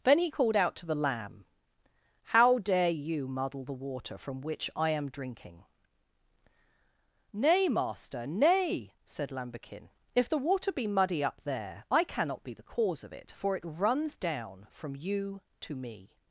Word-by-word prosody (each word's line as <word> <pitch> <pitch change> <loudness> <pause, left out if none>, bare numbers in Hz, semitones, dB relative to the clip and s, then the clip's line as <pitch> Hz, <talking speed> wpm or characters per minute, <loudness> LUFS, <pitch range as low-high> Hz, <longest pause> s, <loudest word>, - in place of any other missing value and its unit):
Then 280 +5 +8
he 345 -2 +1
called 245 -7 +2
out 185 -4 +4
to - - -5
the 160 -1 -1
Lamb, 115 -9 -2 0.8
"How 245 +2 +7
dare 185 -5 +3
you 155 -3 -2
muddle 130 +1 -4
the 140 - -7
water 130 -1 -7
from 130 -1 -8
which 155 +2 -3
I 160 0 +2
am 150 -2 -1
drinking?" 125 -10 -11 1.7
"Nay, 330 - +5
master, 120 -3 -2
nay," 280 - +3
said 140 - -5
Lambikin; 125 -2 -9 0.3
"if 245 -1 +4
the 310 - +1
water 375 +7 +2
be 255 - -3
muddy 190 -6 +2
up 140 - -2
there, - - -6
I - - +6
cannot - - -3
be - - -8
the - - -20
cause 460 -2 -1
of - - -14
it, - - -9
for 195 -1 -1
it 185 - -7
runs 215 - +1
down 110 - -5
from 145 -3 -9
you 195 +5 -4 0.2
to 150 - -6
me." 115 -7 -11
160 Hz, 165 wpm, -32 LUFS, -, 1.7 s, Then